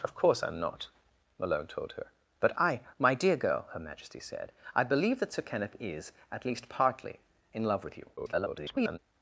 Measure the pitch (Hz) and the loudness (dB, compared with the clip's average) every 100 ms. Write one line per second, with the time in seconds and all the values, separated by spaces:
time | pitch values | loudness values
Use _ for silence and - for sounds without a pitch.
0 | - - 180 123 - 82 85 - - _ | -6 4 4 4 0 -2 -4 -4 -16 _
1 | _ _ _ - 92 76 78 - - - | _ _ _ -6 0 0 -2 -8 -8 -10
2 | - _ _ _ 113 - 170 120 - - | -14 _ _ _ 0 4 0 0 -8 4
3 | 147 160 190 151 101 67 - 87 78 71 | 4 6 4 4 2 0 -2 -10 -10 -12
4 | - - - - - _ - - 127 139 | -16 -16 -12 -10 -10 _ -2 0 2 2
5 | 208 262 - - - 113 104 - 113 78 | 2 0 -2 -4 -4 -4 -4 -6 -6 -6
6 | - _ _ 110 127 120 - - 131 123 | -10 _ _ -6 -4 -6 -8 2 2 2
7 | - - _ _ _ 110 110 98 80 - | -12 -14 _ _ _ -2 2 2 -2 -12
8 | - - - - - - 76 277 226 82 | -14 -8 -2 -2 -2 -4 -4 0 0 -2
9 | _ _ | _ _